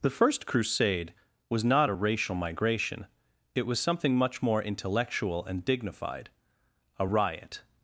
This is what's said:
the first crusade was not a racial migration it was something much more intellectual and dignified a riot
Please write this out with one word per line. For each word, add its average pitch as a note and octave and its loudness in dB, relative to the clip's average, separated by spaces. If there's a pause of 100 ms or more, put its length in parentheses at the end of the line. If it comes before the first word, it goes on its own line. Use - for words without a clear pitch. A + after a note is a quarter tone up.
the C#3 2
first C4+ 2
crusade G2+ 0 (360)
was A2+ 0
not C3 4
a G2+ 0
racial G#2 0
migration F#2+ -2 (480)
it B2 0
was B2 -2
something E3 0
much B2+ 0
more A2 2
intellectual G#2 -2
and F#2 -4
dignified F#2+ -4 (680)
a G2 2
riot F#2+ 0 (200)